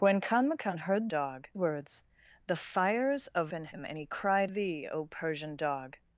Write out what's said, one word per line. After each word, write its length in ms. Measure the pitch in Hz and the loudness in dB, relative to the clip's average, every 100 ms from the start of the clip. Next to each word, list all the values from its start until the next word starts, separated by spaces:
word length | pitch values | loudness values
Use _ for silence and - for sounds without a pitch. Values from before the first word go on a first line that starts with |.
When 180 | 196 196 | 6 4
Kanmakan 600 | - 233 269 311 214 170 | 4 4 4 0 -4 -4
heard 320 | 165 202 226 | 0 0 2
dog 420 | 151 139 131 - | -2 -2 -6 -12
words, 480 | 190 175 147 143 - _ _ - - | 0 0 0 -6 -10 _ _ -20 -16
the 100 | - | -2
fires 720 | 170 - 196 185 226 262 277 - | -2 0 2 4 4 2 0 0
of 240 | 180 156 | 0 -2
in 120 | 165 | -4
him 200 | 156 - | -8 -10
and 140 | 143 156 | -8 -8
he 80 | 147 | -8
cried 460 | - 196 196 | -2 2 4
thee, 440 | 196 196 196 156 - | 2 0 -2 -2 -4
O 160 | 156 | -4
Persian 500 | 156 - 165 151 151 | -6 -4 -4 -2 -6
dog! 420 | 147 151 139 131 - _ | -2 -2 -2 -6 -16 _